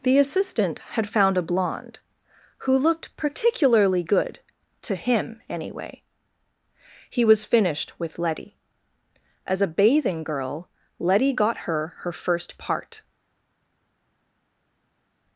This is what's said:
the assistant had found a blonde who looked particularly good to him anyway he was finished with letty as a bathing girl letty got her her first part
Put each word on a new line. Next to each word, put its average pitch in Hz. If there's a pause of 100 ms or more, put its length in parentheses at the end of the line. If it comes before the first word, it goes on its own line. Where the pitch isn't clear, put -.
the 262
assistant 277 (120)
had 208
found 190
a 180
blonde 160 (600)
who 262
looked 311
particularly 240
good 170 (440)
to 202
him 196
anyway - (1080)
he 240
was 214
finished -
with 165
letty 170 (880)
as 185
a 170
bathing 208
girl 143 (280)
letty 214
got 226
her 160
her -
first -
part - (2250)